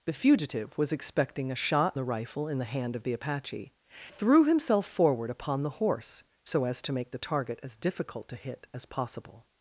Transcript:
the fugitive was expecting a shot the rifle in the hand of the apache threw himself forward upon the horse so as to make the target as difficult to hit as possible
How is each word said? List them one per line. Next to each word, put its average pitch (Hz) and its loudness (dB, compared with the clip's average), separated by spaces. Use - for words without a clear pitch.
the 165 -2
fugitive 165 2
was 151 0
expecting 139 -2
a 127 -4
shot 151 2
the 131 -4
rifle 123 -4
in 139 -2
the 127 -2
hand 123 -4
of 117 -6
the 127 -2
apache 135 -6
threw 277 6
himself 285 4
forward 123 2
upon 135 -4
the 143 -4
horse 143 -2
so 139 0
as 123 -2
to 151 -4
make 127 -4
the 131 -10
target 120 -4
as - -14
difficult - -6
to 127 -10
hit - -12
as 120 -10
possible - -8